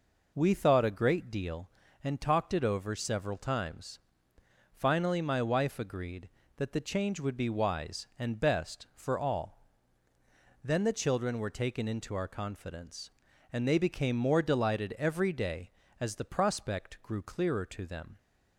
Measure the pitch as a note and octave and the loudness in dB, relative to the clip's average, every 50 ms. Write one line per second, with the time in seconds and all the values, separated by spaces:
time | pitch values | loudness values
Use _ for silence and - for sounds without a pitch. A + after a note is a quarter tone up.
0 | _ _ _ _ _ _ _ C#3 D3+ F#3+ G3 - - D#3 C3+ B2+ A#2 A2 G2 - | _ _ _ _ _ _ _ 2 4 4 4 6 6 8 8 8 6 4 2 4
1 | A#2 B2 E3+ F3+ - B2 A2 G2+ F2+ F2 D#2+ E2 F2 - _ _ _ _ _ _ | 4 4 4 2 -2 -4 -4 -4 -2 -2 -4 -6 -8 -14 _ _ _ _ _ _
2 | - F#3 D3+ B2+ - D3 D3+ E3 - - G3 F3 C3+ A2 G2+ G2 F#2 G#2 G#2+ - | -4 -4 -4 -2 2 2 2 2 2 0 0 2 2 2 2 0 -2 -4 -4 -4
3 | - - A2+ G2+ F#2+ G2+ G2+ - - C3+ C3+ A#2+ F#2+ D#2+ - - - - - - | -2 -2 -2 -2 -2 -4 -6 -6 -4 -4 -2 -2 -2 -4 -8 -10 -14 -16 -16 -18
4 | _ _ _ _ _ _ _ - _ _ _ _ _ _ _ - - C3+ D3+ E3+ | _ _ _ _ _ _ _ -20 _ _ _ _ _ _ _ 0 2 2 2 4
5 | F3 F3+ F3+ F3 E3 D3 C3+ B2+ A#2+ A#2 A#2+ C3 C#3+ C#3 - - A2+ G2 - F#2 | 2 2 2 0 0 0 0 0 2 2 2 2 2 0 -2 -6 -8 -6 -6 -6
6 | F2+ F2 F2+ F#2 - - _ _ _ _ _ - C#3 - - - - - - G3+ | -6 -6 -8 -10 -12 -16 _ _ _ _ _ -6 -6 -2 -2 -4 -4 0 -2 0
7 | G3+ G3+ G3 E3+ C#3 C3+ B2+ B2 B2 A#2 G#2+ G#2+ G#2+ G2+ F2+ D#2 D2+ - - - | 0 0 -2 -2 -2 -4 -2 0 -2 0 2 2 2 2 2 -2 -4 -6 -10 -12
8 | - _ _ - B2 A#2+ A2+ G#2+ D3+ D3+ A#2+ E2+ D#2+ - - _ - _ _ - | -12 _ _ -6 -4 -4 -2 2 2 4 4 2 0 -6 -12 _ -18 _ _ -8
9 | - - B2+ F#2+ C3+ C#3 A2+ E2+ D#2 F#2+ - _ - _ _ _ _ _ _ _ | -2 -2 -2 0 0 0 0 -2 -4 -6 -14 _ -20 _ _ _ _ _ _ _
10 | _ _ _ _ _ _ _ _ _ _ _ _ - B2 D3+ F3 G3+ A3+ A3 - | _ _ _ _ _ _ _ _ _ _ _ _ -2 0 0 2 2 2 0 2
11 | - D3+ C3 A#2+ A#2 B2 A#2+ A#2 G#2+ G#2 - - B2 B2+ - - A2+ A2 A2 A2+ | 2 2 2 2 2 -2 -2 -2 -4 -4 -2 -2 -2 -2 -2 -2 -2 -2 -2 -4
12 | - - G#2+ F#2+ F#2 F2+ - - G#2 G2+ G2+ - - F2 E2+ E2+ F2 E2 - - | -4 -4 -4 -4 -4 -4 -6 -6 -6 -6 -6 -8 -10 -10 -10 -10 -12 -12 -14 -14
13 | - - _ _ _ _ _ _ _ _ - A#2+ A#2+ C3 D3+ E3+ F3 E3+ - - | -14 -14 _ _ _ _ _ _ _ _ -4 0 2 4 4 4 2 0 0 0
14 | C#3+ B2+ A#2+ A#2+ A#2+ C3 D3+ E3 D#3 D3+ C#3+ B2 A2+ A2 G#2+ G#2 G#2 G2 - - | 0 0 2 2 4 4 4 4 4 4 2 4 4 2 2 0 -2 -4 -4 -2
15 | D3 D#3+ D#3 E3+ F#3+ F#3+ E3 B2+ G#2+ F2+ D#2+ E2 F2 - _ _ _ _ _ _ | -2 -2 0 0 0 0 0 -2 -2 -2 -2 -6 -8 -14 _ _ _ _ _ _
16 | B2 A2+ G2+ - - _ - - F#3+ G#3 - - - - G2+ F#2 - - - - | -6 -6 -4 -6 -10 _ 0 2 2 2 0 -2 -4 -4 -4 -4 -6 -10 -20 -20
17 | - - A2 G2+ F#2 - - - F3+ F3 C#3 G#2 F2+ - - - F#2+ E2+ F#2 D#2+ | -8 -6 -6 -6 -6 -8 -4 -2 0 0 0 -2 -4 -6 -8 -10 -8 -8 -8 -10
18 | D#2+ - G2 _ _ _ _ _ _ _ _ | -10 -12 -18 _ _ _ _ _ _ _ _